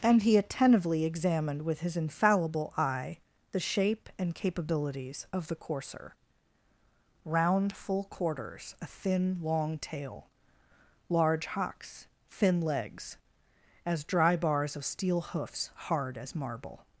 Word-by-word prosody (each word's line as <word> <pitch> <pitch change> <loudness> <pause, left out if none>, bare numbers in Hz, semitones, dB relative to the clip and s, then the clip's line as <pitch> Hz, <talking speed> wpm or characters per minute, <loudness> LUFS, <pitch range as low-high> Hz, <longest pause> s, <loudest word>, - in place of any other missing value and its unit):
And 230 -1 +7
he 220 -1 +8
attentively 200 -7 +5
examined 160 -3 0
with 160 0 -2
his 175 0 -3
infallible 160 -1 +2
eye 130 +5 -1 0.3
the 190 - -1
shape 205 +4 0
and 180 -3 -2
capabilities 150 -7 -3
of 185 -4 -3
the 165 - -3
courser. 155 -3 -8 1.1
Round 175 +5 +2
full 195 0 -3
quarters 165 -7 -5
a - - -7
thin 185 -1 -1
long 160 -1 -1
tail 140 -3 -8 0.8
large 160 -1 +3
hocks - - -6 0.2
thin 185 -5 +3
legs, 140 -10 -4 0.7
as 170 -4 -2
dry 175 0 +4
bars 150 -3 0
of 140 - -7
steel 180 -2 0
hoofs 170 -2 -4
hard 140 -7 -3
as 125 +3 -9
marble. 130 -7 -8
165 Hz, 125 wpm, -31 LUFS, 150-185 Hz, 1.1 s, he